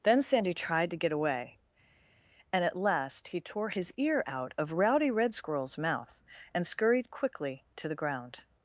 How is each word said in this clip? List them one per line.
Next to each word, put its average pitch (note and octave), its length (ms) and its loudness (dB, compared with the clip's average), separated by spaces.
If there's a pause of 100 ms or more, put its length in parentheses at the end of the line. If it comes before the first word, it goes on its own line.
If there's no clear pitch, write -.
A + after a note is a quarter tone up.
Then B3 200 6
Sandy G3 320 2
tried E3+ 340 0
to E3+ 120 -4
get E3 100 2
away. C#3+ 480 -2 (920)
And F3+ 100 2
at E3+ 140 0
last F3+ 520 0
he F3 120 -4
tore G#3 300 -6
his F#3 260 -2
ear D4 280 0
out C3 320 -6
of D3+ 160 -2
Rowdy B3 360 4
Red A3+ 240 2
Squirrel's C#3 440 -4
mouth D3+ 440 -4 (320)
and F3 140 0
scurried A#3+ 420 2
quickly C#3 540 -4 (140)
to - 100 -8
the D#3 80 -2
ground. B2+ 480 -4 (220)